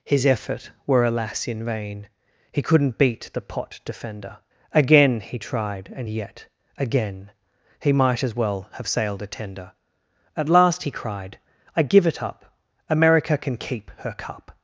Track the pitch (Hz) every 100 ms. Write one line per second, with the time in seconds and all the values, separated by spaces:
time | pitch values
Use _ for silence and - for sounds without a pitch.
0 | - 139 135 127 - 120 - _ - 131
1 | 120 117 110 - - 110 117 110 104 104
2 | 98 _ _ _ _ - - 160 139 -
3 | 135 113 - 123 - - - - - -
4 | 113 107 - - _ _ _ 156 131 147
5 | 143 117 - 120 - 120 107 98 98 202
6 | 110 110 101 - - _ _ - 127 127
7 | 107 95 101 _ _ _ _ _ 147 139
8 | 131 120 127 110 110 98 92 - 117 -
9 | 107 98 101 - 104 95 90 _ _ _
10 | _ _ _ - 147 175 180 165 147 -
11 | 117 101 95 - _ _ _ - 139 196
12 | 170 - 110 - _ _ _ _ _ 156
13 | 160 160 - 147 - 120 - 117 - -
14 | 101 - - - - -